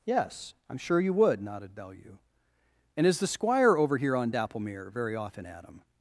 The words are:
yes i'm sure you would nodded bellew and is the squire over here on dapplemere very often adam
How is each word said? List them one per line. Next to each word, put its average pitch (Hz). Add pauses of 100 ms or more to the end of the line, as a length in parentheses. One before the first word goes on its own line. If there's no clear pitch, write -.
yes 214 (160)
i'm 123
sure 170
you 190
would 180
nodded 101
bellew 98 (760)
and 151
is 180
the 202
squire 233
over 143
here 131
on 123
dapplemere 104
very 110
often 104
adam 85 (180)